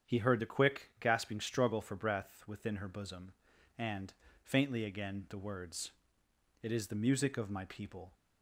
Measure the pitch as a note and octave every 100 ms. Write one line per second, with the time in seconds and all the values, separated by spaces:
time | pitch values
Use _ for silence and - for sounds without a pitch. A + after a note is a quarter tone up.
0 | _ A#2+ A#2 A#2 A2 - C#3 C#3 - _
1 | A#2+ A2+ - G#2 - - B2 G#2+ - F#2+
2 | A2 G2+ - - - G#2 A2+ G#2 G2 G2+
3 | G2+ F#2 F#2 - _ _ _ - A2+ G2
4 | F#2+ _ - _ - C3+ C#3 A#2 G#2+ G2
5 | G2+ G2 F#2+ G2+ G2+ F#2+ F2+ - - _
6 | _ _ _ _ _ _ A2+ A#2 G2+ G#2+
7 | A#2 C3+ C3+ C3 G2+ G2 F#2+ - G2+ F#2
8 | F2 _ _ _